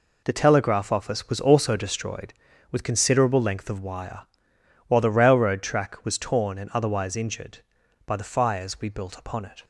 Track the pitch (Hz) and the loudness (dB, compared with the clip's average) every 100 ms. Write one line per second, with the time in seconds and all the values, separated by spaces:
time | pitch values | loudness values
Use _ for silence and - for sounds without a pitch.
0 | _ _ - - 147 147 123 101 98 104 | _ _ -6 2 6 6 4 -2 0 -2
1 | - 107 - - 139 147 - 107 104 - | -2 -10 -6 -2 6 6 4 -4 -4 -6
2 | 101 - - - _ _ _ 123 - 117 | -8 -12 -14 -20 _ _ _ -6 -4 -2
3 | - 131 127 131 110 98 - 98 95 92 | 2 4 4 2 0 -4 -8 -8 -8 -10
4 | 92 92 - _ _ _ _ _ _ 120 | -10 -14 -20 _ _ _ _ _ _ 2
5 | 110 107 123 131 107 98 - 110 95 - | 4 6 6 6 4 0 -4 -6 -6 -10
6 | 113 - - 127 104 95 101 120 110 101 | -8 -6 -4 -2 -2 -8 -6 -4 -2 -2
7 | 95 110 110 - - - _ _ _ _ | -4 -6 -6 -8 -14 -18 _ _ _ _
8 | - 104 101 - 120 95 92 - 107 101 | -8 -6 -4 0 0 -2 -8 -8 -8 -8
9 | 92 - - 117 98 - | -10 -12 -8 -8 -8 -16